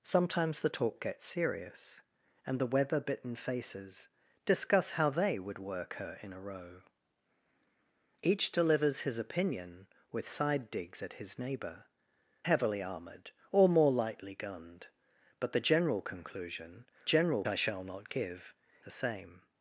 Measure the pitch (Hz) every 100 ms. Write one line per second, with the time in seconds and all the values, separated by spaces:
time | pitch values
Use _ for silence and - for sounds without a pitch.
0 | - 180 180 175 160 151 156 - 117 -
1 | 107 - - 175 160 90 90 - - -
2 | _ _ _ _ - 131 127 135 139 151
3 | 131 131 123 117 - 127 - 98 98 -
4 | - _ _ _ - 190 - 196 - -
5 | 151 139 196 113 95 95 95 92 87 -
6 | 92 95 101 92 98 95 87 90 _ _
7 | _ _ _ _ _ _ _ _ _ _
8 | _ _ 160 202 - - 165 151 147 131
9 | 143 113 110 175 190 107 90 87 92 _
10 | _ 117 - - 147 143 117 104 87 -
11 | 95 - 101 - 127 135 90 87 - _
12 | _ _ _ _ - 160 117 104 92 87
13 | 87 92 - _ _ 202 190 170 147 123
14 | 113 - 98 98 101 90 82 87 - _
15 | _ _ _ _ 123 123 - 156 175 104
16 | - 92 82 98 87 - 85 101 - _
17 | - 156 170 120 98 98 - 98 92 92
18 | - 135 95 90 - _ _ _ - -
19 | 127 104 90 95 _ _